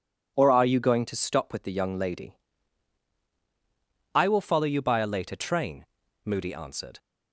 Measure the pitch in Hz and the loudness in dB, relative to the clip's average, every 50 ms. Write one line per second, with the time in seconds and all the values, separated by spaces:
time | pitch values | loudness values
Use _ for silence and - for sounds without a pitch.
0 | _ _ _ _ _ _ _ - 135 139 127 123 127 127 131 127 120 127 120 120 | _ _ _ _ _ _ _ 4 6 6 6 6 4 4 2 2 2 2 2 2
1 | 117 - - - - - - 135 - _ - 104 _ 101 92 95 95 95 95 92 | 0 -4 -6 -8 -6 -2 -2 -2 -2 _ -10 -8 _ -6 -4 -2 -2 -2 -2 -4
2 | 95 92 85 - - - _ _ _ _ _ _ _ _ _ _ _ _ _ _ | -4 -4 -4 -8 -12 -16 _ _ _ _ _ _ _ _ _ _ _ _ _ _
3 | _ _ _ _ _ _ _ _ _ _ _ _ _ _ _ _ _ _ _ _ | _ _ _ _ _ _ _ _ _ _ _ _ _ _ _ _ _ _ _ _
4 | _ _ _ 147 175 196 214 202 - - 180 156 151 151 143 143 127 127 120 113 | _ _ _ 2 4 4 2 0 2 0 0 0 2 0 -2 0 0 2 0 2
5 | 110 104 104 95 87 - 95 - - - 175 170 143 90 73 67 - _ _ _ | 0 0 -2 -4 -4 -6 -8 -10 -4 -4 -2 -2 -2 -6 -10 -14 -18 _ _ _
6 | _ _ _ _ _ 104 101 95 90 90 76 76 80 67 - - - 62 58 - | _ _ _ _ _ -4 -4 -2 -2 -6 -8 -10 -12 -12 -12 -12 -12 -12 -18 -20
7 | _ _ _ _ _ _ | _ _ _ _ _ _